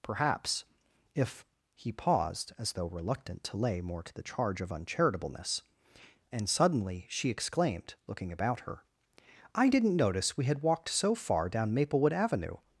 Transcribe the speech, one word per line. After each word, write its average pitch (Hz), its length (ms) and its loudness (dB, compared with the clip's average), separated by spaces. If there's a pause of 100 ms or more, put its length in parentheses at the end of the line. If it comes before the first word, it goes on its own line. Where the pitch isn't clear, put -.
"Perhaps; - 640 0 (480)
if" - 320 0 (300)
He - 160 -6
paused, 87 640 0
as - 160 -4
though 87 160 -4
reluctant 87 540 -4
to - 140 -8
lay 101 240 0
more 87 200 -6
to - 120 -16
the - 100 -12
charge 98 380 -2
of 90 100 -6
uncharitableness; 82 920 -2 (680)
and 104 180 -4
suddenly 101 580 2
she - 220 -2
exclaimed, 120 640 -2 (140)
looking 98 240 -6
about 107 300 -2
her: - 220 -10 (680)
"I 262 160 6
didn't 226 260 6
notice 98 420 2
we 139 80 0
had 143 180 0
walked 160 260 2
so 208 240 2
far 90 360 0
down 110 260 0
Maplewood 147 380 4
Avenue!" 127 440 0 (240)